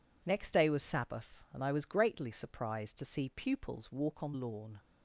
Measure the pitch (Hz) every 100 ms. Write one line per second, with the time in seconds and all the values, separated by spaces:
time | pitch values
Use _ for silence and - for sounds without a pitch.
0 | _ _ - 202 - 185 156 143 - 151
1 | 120 113 - - - 131 135 147 - 196
2 | 226 - 120 - - - 113 110 107 -
3 | 139 - 135 - 262 269 - 120 - 131
4 | 151 - 147 139 123 107 107 104 _ _